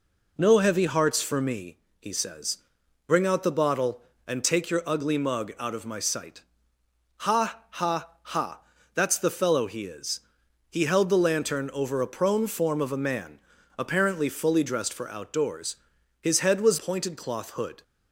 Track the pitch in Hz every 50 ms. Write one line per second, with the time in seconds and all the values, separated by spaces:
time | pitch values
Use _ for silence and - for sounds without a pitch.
0 | _ _ _ _ _ _ _ - 170 202 226 208 190 202 175 180 185 156 135 160
1 | 156 156 - - - - 147 139 135 135 123 104 90 87 82 _ _ _ _ _
2 | - 104 92 - - 95 80 78 - - - _ _ _ _ _ _ _ _ _
3 | _ - 151 180 185 190 185 185 185 180 147 156 151 147 143 131 127 123 113 -
4 | _ _ _ _ _ - 127 127 - - 165 175 170 - 175 170 - 143 156 151
5 | 139 151 151 143 143 135 127 113 110 101 - - 120 120 113 110 101 113 110 104
6 | 95 - - 110 85 85 _ - _ _ _ _ _ _ _ _ _ _ _ _
7 | _ _ _ _ - 190 220 233 226 - - - _ _ - - 175 170 165 160
8 | - - _ _ _ - - 170 131 90 78 - _ _ _ _ _ _ _ 160
9 | 185 190 - - - 165 - - 185 175 160 135 117 98 107 113 104 90 80 73
10 | 71 - - - _ _ _ _ _ _ _ _ _ _ - 170 156 147 180 196
11 | 202 180 196 185 175 165 160 156 147 - 147 139 135 135 - 143 139 127 139 131
12 | 127 123 - - 180 196 208 220 226 208 - - 165 160 151 151 143 127 139 135
13 | 139 139 131 113 90 76 76 - _ _ _ _ _ _ _ - 131 - 147 185
14 | 196 196 190 160 151 135 - - - 160 160 165 143 123 127 113 107 - - -
15 | 120 107 107 107 101 - - 151 147 117 82 80 85 - - _ _ _ _ _
16 | _ _ _ _ - 165 160 - 175 185 202 196 214 226 190 151 - - 185 190
17 | 180 185 160 - - 131 120 110 104 - - - 113 85 - - _ _ _ _
18 | _ _